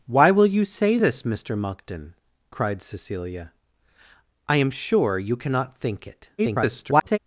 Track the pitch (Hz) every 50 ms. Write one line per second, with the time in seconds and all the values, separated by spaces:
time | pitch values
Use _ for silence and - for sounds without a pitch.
0 | _ - 120 135 147 175 196 202 208 202 190 208 208 - - - 208 202 226 240
1 | 220 147 - - - 117 110 87 - - 117 104 101 98 95 - _ - 92 82
2 | 76 80 82 _ _ _ _ _ _ _ - - 120 104 101 95 - - - 95
3 | - - 104 90 87 90 90 87 82 82 _ _ _ _ _ _ _ _ _ _
4 | - - - _ _ _ _ _ _ - 147 143 139 135 127 - - - 220 214
5 | 143 107 95 95 98 101 120 123 - 143 131 127 135 131 - _ - 120 101 -
6 | - - - _ - _ _ - 220 226 104 - 110 110 - - - - 139 151
7 | - - 214 208 _